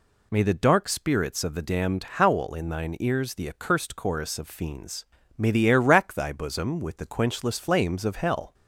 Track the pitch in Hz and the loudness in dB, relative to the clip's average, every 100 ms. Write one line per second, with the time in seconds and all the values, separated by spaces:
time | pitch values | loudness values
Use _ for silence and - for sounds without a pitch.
0 | _ _ _ 107 101 85 127 190 - - | _ _ _ 2 4 4 6 4 2 -4
1 | 160 127 71 - 85 78 76 90 92 95 | 0 0 0 -2 -4 -4 -2 0 0 -2
2 | - - 190 101 67 80 82 80 80 82 | -4 2 2 2 -2 -6 -4 -4 -4 -4
3 | 123 131 131 - 78 - - 175 - - | -2 -2 -4 -6 -8 -8 -2 -2 -2 -6
4 | 101 80 78 - 76 - 80 67 52 - | -4 -2 -4 -8 -10 -8 -8 -8 -12 -14
5 | - _ _ - 107 110 110 127 123 175 | -14 _ _ -2 2 4 6 6 6 6
6 | - - 73 71 76 76 95 - 80 - | 4 -6 -6 -6 -6 -4 -4 -4 -6 -8
7 | - - 120 - 123 - - 180 90 92 | -8 0 0 0 -4 -4 0 2 2 0
8 | 104 98 170 - 82 _ | -2 -2 -4 -4 -8 _